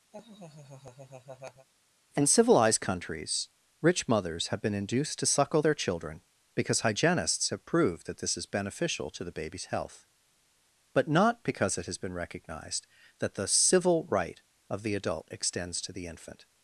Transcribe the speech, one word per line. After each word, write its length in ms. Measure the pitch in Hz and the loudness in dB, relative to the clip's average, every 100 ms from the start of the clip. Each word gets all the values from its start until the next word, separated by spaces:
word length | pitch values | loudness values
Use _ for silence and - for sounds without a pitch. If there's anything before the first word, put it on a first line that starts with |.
| _ 214 226 202 165 147 139 131 123 123 127 131 123 127 131 - _ _ _ _ _ | _ -20 -20 -20 -20 -20 -20 -20 -20 -20 -20 -20 -18 -16 -16 -18 _ _ _ _ _
In 120 | - 143 | 0 4
civilized 560 | - 233 170 110 - | 6 8 8 6 2
countries 680 | - 92 - 80 - - - _ _ _ | -2 -4 -6 -8 -4 -6 -6 _ _ _
rich 260 | 160 180 - | 2 2 2
mothers 420 | 110 92 82 - | 0 0 -6 -4
have 120 | 98 | -2
been 140 | 117 | 0
induced 440 | 101 101 120 151 - | 0 0 0 -2 -2
to 140 | - | 0
suckle 300 | - 139 156 | 2 2 2
their 160 | 156 147 | 2 0
children 460 | - 85 80 80 _ _ _ - | -2 -2 -6 -12 _ _ _ -4
because 240 | - 117 | 0 2
hygienists 720 | 117 104 156 170 82 - - | 2 4 2 2 0 -2 -2
have 140 | 104 - | -4 -2
proved 420 | 165 135 82 - | 2 2 0 -10
that 100 | 85 | -6
this 180 | 90 - | -4 -4
is 120 | - | -4
beneficial 640 | 104 101 - 170 - 69 | -4 -4 -4 -4 -4 -8
to 120 | - | -8
the 80 | 87 | -10
baby's 340 | 85 80 90 - | -8 -8 -10 -6
health, 420 | 104 - - _ _ _ _ _ _ _ _ _ | -6 -6 -12 _ _ _ _ _ _ _ _ _
but 160 | 143 127 | 0 2
not 360 | 151 220 233 | 4 4 2
because 340 | - - 101 - | -6 0 0 0
it 80 | 90 | -6
has 140 | 87 | -8
been 140 | 95 | -6
recognized 760 | 90 85 90 - 78 - - _ _ - _ | -6 -8 -10 -12 -12 -8 -10 _ _ -20 _
that 160 | 104 - | -6 -4
the 120 | 98 | 0
"civil 580 | - - 185 180 165 - | 2 4 4 4 2 2
right" 360 | 101 80 - _ _ _ | 0 0 -8 _ _ _
of 100 | 101 | -4
the 140 | 110 101 | -2 -2
adult 320 | 104 80 - | -2 -6 -8
extends 500 | 104 - - 87 85 | -6 -4 -4 -6 -8
to 100 | - | -8
the 160 | 92 87 | -10 -10
infant. 400 | 80 - - _ _ | -12 -16 -20 _ _